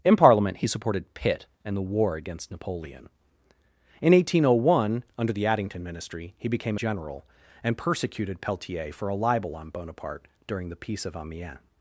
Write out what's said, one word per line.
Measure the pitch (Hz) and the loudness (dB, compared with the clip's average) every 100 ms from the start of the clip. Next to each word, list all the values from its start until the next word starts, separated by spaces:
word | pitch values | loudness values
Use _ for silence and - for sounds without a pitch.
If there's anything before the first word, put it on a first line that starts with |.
In | 175 | 6
Parliament | 208 156 107 101 - | 8 10 8 4 0
he | 117 | -2
supported | 113 113 98 - | 0 -2 -4 -6
Pitt | - - - - _ | -2 0 0 -6 _
and | 107 98 | -6 -4
the | 95 | -2
war | 104 104 | 0 0
against | 80 78 80 - | 0 -8 -12 -12
Napoleon. | - - 87 76 65 - _ _ _ _ _ _ _ _ _ | -10 -8 -8 -10 -16 -20 _ _ _ _ _ _ _ _ _
In | 151 | 6
eighteen | 180 175 170 | 6 6 2
oh | 143 | 4
one, | 120 131 165 107 117 - | 4 4 4 2 -2 -6
under | - 117 | -4 -2
the | 101 | 0
Addington | 104 110 98 90 | 0 0 -2 -8
ministry, | 87 85 - 85 85 _ | -10 -10 -10 -12 -12 _
he | 117 | -4
became | 117 117 | -2 -2
General, | 104 113 101 76 69 _ _ _ - | -2 -2 -4 -8 -12 _ _ _ -6
and | 117 | -4
persecuted | 117 170 165 135 - 98 92 | -2 -2 -2 -4 -4 -6 -6
Peltier | - 95 - 87 76 | -6 -6 -6 -8 -8
for | 76 101 | -6 -6
a | |
libel | 101 113 120 90 | -2 0 0 -4
on | 78 80 | -10 -12
Bonaparte | 87 85 78 76 73 _ _ - | -12 -12 -12 -10 -12 _ _ -10
during | 98 90 | -8 -8
the | 85 | -12
peace | - 104 90 | -8 -8 -8
of | 80 | -10
Amiens. | 78 80 87 65 _ _ | -12 -12 -14 -16 _ _